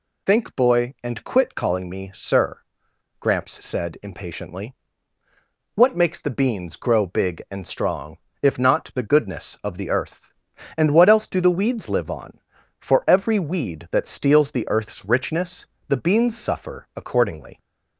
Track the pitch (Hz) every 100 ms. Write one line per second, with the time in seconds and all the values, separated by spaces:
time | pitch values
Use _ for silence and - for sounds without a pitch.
0 | _ _ - 220 233 - 123 120 120 -
1 | 123 117 - 262 269 - 104 92 90 95
2 | 98 - - 131 76 76 _ _ _ _
3 | _ _ 113 92 - - - 104 87 -
4 | 101 95 87 - 90 90 110 _ _ _
5 | _ _ _ _ _ _ _ - 254 175
6 | 170 - 143 117 135 104 87 - 127 113
7 | 95 110 95 85 - 98 90 - 101 80
8 | 73 78 _ _ 139 123 131 151 - -
9 | 110 147 104 76 - - 104 87 82 92
10 | 78 - - _ _ _ - - 156 151
11 | 180 214 - 185 180 175 208 240 - 98
12 | 82 73 52 - _ _ _ _ - 135
13 | - 190 226 214 147 180 107 78 - 104
14 | - - 143 151 147 127 - 110 107 -
15 | 95 123 - 160 180 - - _ - 131
16 | 175 214 240 - - 87 - 67 _ -
17 | - 123 117 80 62 - _ _ _